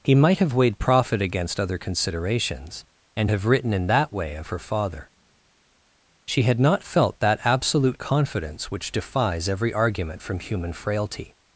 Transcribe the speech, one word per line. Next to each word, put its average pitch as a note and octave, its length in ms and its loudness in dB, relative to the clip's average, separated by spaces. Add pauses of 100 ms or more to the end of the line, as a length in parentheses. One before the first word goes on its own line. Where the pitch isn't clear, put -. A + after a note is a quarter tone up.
He C3+ 120 6
might D#3 240 6
have D3+ 160 2
weighed B2 240 4
profit B2+ 420 2
against F#2 380 -2
other F#2 180 -2
considerations, E2+ 1080 -4 (300)
and G#2+ 140 0
have G2+ 180 0
written A#2+ 280 2
in F#2 140 0
that B2+ 260 2
way E2+ 220 -6
of D#2+ 120 -10
her F2+ 120 -6
father; F#2+ 500 -4 (1160)
she - 160 0
had A#2 180 2
not D3+ 240 4
felt - 360 0
that G#2+ 240 2
absolute B2+ 540 2
confidence A2 720 -2
which - 220 -8
defies F#2+ 560 -2
every G2+ 240 0
argument G2+ 500 -2
from F#2 200 -6
human F2 320 -4
frailty. G#2 640 -6 (180)